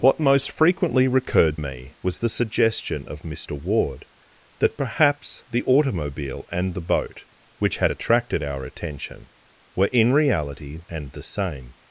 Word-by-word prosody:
What 135 +4 +5
most 140 -2 +4
frequently 165 -6 +3
recurred 105 - +3
me 70 -2 -8
was 90 -1 -1
the 115 -1 +1
suggestion 115 -1 0
of 75 +1 -9
Mister 80 -2 -6
Ward 70 - -1 0.5
that - - +1
perhaps 145 -2 +1
the 120 - +1
automobile 80 - 0
and 90 +1 -1
the 90 - -5
boat 85 - -2 0.3
which - - +1
had - - +2
attracted 120 -5 0
our 70 -2 -4
attention 75 +2 -8 0.4
were 95 +2 +3
in 120 -1 +4
reality 75 - 0
and 75 -5 -7
the - - -10
same. 70 -12 -4
90 Hz, 145 wpm, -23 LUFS, -, 0.5 s, What